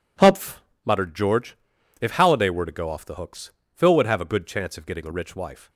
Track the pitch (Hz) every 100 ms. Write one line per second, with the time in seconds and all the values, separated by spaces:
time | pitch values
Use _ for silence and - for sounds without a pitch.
0 | _ - 196 196 - - _ _ - 101
1 | 92 76 101 113 - _ _ _ _ _
2 | 113 - 185 135 98 87 82 76 82 78
3 | - 80 82 - - _ _ _ 175 160
4 | 113 104 85 104 85 107 90 - 80 85
5 | 78 87 85 92 85 64 _